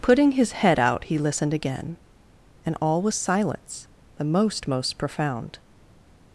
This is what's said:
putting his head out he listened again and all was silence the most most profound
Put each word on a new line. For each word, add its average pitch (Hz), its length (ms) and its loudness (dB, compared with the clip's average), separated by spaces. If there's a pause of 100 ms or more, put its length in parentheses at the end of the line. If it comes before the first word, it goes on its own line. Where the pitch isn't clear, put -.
putting 277 300 6
his 262 220 2
head 160 260 4
out 120 260 2
he 156 140 -2
listened 147 340 -2
again 156 440 -6 (680)
and 165 160 -2
all 156 220 0
was 214 120 -2
silence - 720 -4 (280)
the - 80 -6
most 185 440 0
most 131 300 -4
profound 135 640 -6 (760)